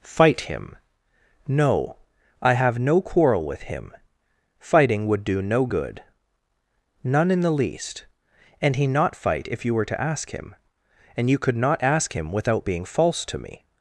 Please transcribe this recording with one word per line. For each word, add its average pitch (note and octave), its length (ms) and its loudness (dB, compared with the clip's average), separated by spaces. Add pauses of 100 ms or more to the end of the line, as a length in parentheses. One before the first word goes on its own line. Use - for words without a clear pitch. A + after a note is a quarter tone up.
"Fight - 380 4
him! - 340 -12 (720)
No; C3 500 2 (440)
I B2 120 4
have A#2+ 260 2
no D3+ 240 2
quarrel B2 420 2
with C#2+ 160 -8
him. A1+ 320 -12 (640)
Fighting A2+ 460 2
would G#2 180 0
do F#2+ 200 0
no A#2 240 0
good." D2 380 -4 (1000)
"None E3+ 300 2
in F3+ 80 2
the E3+ 100 2
least; - 560 -4 (540)
and C#3 160 2
he C#3 100 2
not C#3+ 300 0
fight - 340 -2
if - 140 -8
you A#2 100 0
were A2 100 0
to - 160 -6
ask D3+ 300 -6
him; - 240 -12 (600)
and A#2+ 120 0
you C#3 80 4
could B2+ 200 0
not C3 260 0
ask D3+ 320 0
him D#2+ 160 -6
without G#2+ 340 -2
being F2+ 220 -4
false - 400 0
to - 140 -8
me." G1+ 260 -16 (160)